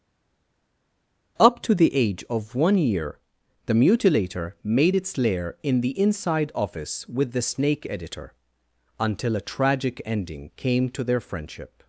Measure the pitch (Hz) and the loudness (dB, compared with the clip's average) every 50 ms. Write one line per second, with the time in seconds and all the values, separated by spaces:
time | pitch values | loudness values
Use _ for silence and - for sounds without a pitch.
0 | _ _ _ _ _ _ _ _ _ _ _ _ _ _ _ _ _ _ _ _ | _ _ _ _ _ _ _ _ _ _ _ _ _ _ _ _ _ _ _ _
1 | _ _ _ _ _ _ _ - 190 240 247 - - - 214 170 180 143 - 139 | _ _ _ _ _ _ _ 4 4 4 4 2 0 0 4 4 4 4 6 2
2 | 123 107 92 - - - 120 113 107 - - 127 151 190 208 190 156 123 101 85 | 2 2 0 -4 -6 -4 -4 -4 -4 -4 -2 0 2 2 4 2 2 2 2 0
3 | 78 73 - _ _ _ _ _ _ _ _ _ _ - 113 113 123 165 226 233 | -2 -4 -8 _ _ _ _ _ _ _ _ _ _ 0 4 4 6 6 4 4
4 | - 196 156 117 95 87 - 95 85 87 - _ - 104 113 127 151 180 185 190 | 4 4 4 4 0 0 -4 -6 -6 -6 -8 _ -4 0 2 2 2 2 2 0
5 | 185 - - - 123 113 95 87 87 87 - _ - 143 127 123 120 127 139 190 | -4 -4 -4 0 0 0 0 0 -2 -6 -8 _ -2 0 0 0 0 -2 0 0
6 | 196 214 208 - - 180 160 156 156 143 - - 107 98 - 82 76 - - - | 0 0 0 0 -2 -2 0 -2 -2 -2 -2 -4 -4 -4 -4 -10 -8 -8 -10 -12
7 | - - 123 127 139 123 117 127 117 - - - 139 147 151 147 - - 104 92 | -10 -6 -2 -2 -2 0 -2 -4 -4 -4 -2 0 0 0 0 -2 -4 -8 -8 -8
8 | 85 78 - - 69 64 _ _ _ _ _ _ _ _ _ _ _ _ _ - | -8 -10 -10 -12 -14 -14 _ _ _ _ _ _ _ _ _ _ _ _ _ -4
9 | 113 107 104 - - 117 113 101 - - - - 135 135 139 131 131 127 120 - | -2 -2 -2 -2 -2 -2 -2 -2 -4 -6 -2 0 2 2 2 0 -2 -4 -4 -6
10 | - 110 113 107 92 85 80 71 73 73 _ - - 127 123 127 127 127 - - | -6 -4 -4 -4 -4 -6 -10 -12 -12 -16 _ -6 -2 0 2 2 0 0 -2 -4
11 | 123 120 123 123 - - - 85 78 76 - - 73 - _ _ _ | -2 0 -2 -2 -2 -6 -8 -8 -8 -10 -12 -14 -14 -14 _ _ _